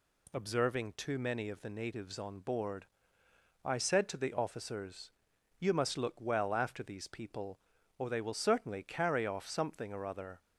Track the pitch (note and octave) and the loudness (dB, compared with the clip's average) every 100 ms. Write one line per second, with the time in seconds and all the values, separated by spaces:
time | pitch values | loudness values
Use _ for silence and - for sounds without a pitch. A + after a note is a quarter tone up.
0 | _ _ - C3+ G#2 A#2+ B2 B2 A2 - | _ _ -8 -6 0 2 4 2 -4 -6
1 | - C#3 B2 A#2+ G#2 G2+ G#2+ G#2 A#2 A2+ | -4 0 0 0 -2 -4 -8 -4 -4 -4
2 | F#2+ F#2+ G2+ G2 F#2 B2 G#2 G2 - _ | -8 -6 -6 -6 -2 0 0 -4 -10 _
3 | _ _ _ _ _ _ C3+ B2 - F#3 | _ _ _ _ _ _ -2 0 4 4
4 | G3+ C#3 C3 - A2 A#2 - A2 F#2+ F2+ | 4 -2 0 2 0 -4 -6 -6 -6 -10
5 | - _ _ _ _ _ F3+ E3 C3 - | -18 _ _ _ _ _ 2 4 2 2
6 | A#2+ - A2+ A2+ G2+ G#2+ B2 - G#2 F#2+ | -2 -2 2 4 4 4 2 -2 -10 -10
7 | - - F#2+ A2+ G2 F#2 _ _ _ _ | -10 -10 -8 -6 -6 -8 _ _ _ _
8 | B2+ A#2 A2 A2 - A#3 - G2 - - | 0 0 0 0 4 4 2 -6 -6 0
9 | E3+ C3+ A2 G2 - - D#3 - G#2+ G2+ | 2 4 2 -2 -4 -2 -2 -2 -6 -4
10 | G2 F#2+ F#2+ F#2 _ | -4 -4 -8 -12 _